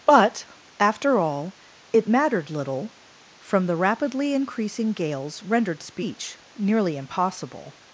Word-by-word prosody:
But, 295 -2 +7 0.3
after 220 +6 +4
all, 155 +1 -2 0.4
it 225 -1 +5
mattered 230 - +3
little, 140 - -5 0.5
from 195 -3 +1
the 175 -1 0
rapidly 265 - +1
increasing 225 -5 -2
gales 150 -5 -5
rendered 200 -6 0
speech - - -8 0.2
nearly 200 -5 +1
impossible. 150 0 -5
200 Hz, 115 wpm, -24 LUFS, 160-230 Hz, 0.5 s, But